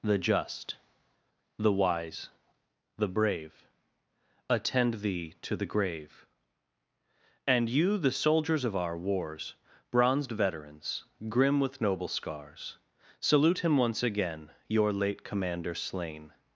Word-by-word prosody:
The 105 -2 +3
just, 90 - -1 0.8
the 105 0 +4
wise, 85 -4 0 0.7
the 105 0 +1
brave, 95 -5 -2 0.8
Attend 120 -2 +2
thee 95 -6 -4
to - - -2
the - - -3
grave. 85 -7 -3 1.2
And 120 -3 +4
you, 175 - +3
the 140 -6 +3
soldiers 155 0 +2
of 110 -5 -1
our 85 -2 -2
wars, 90 -4 -3 0.4
Bronzed 125 +2 +3
veterans, 80 -9 -3 0.3
grim 135 +5 +4
with 135 -1 -1
noble 95 -4 0
scars, 75 -3 -7 0.4
Salute 155 +5 +5
him 165 -4 +3
once 120 -4 +2
again, 90 -10 -2 0.2
Your 110 -1 +3
late 100 0 -1
commander 85 -3 -3
slain! 80 -4 -6
105 Hz, 115 wpm, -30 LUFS, 85-125 Hz, 1.2 s, Salute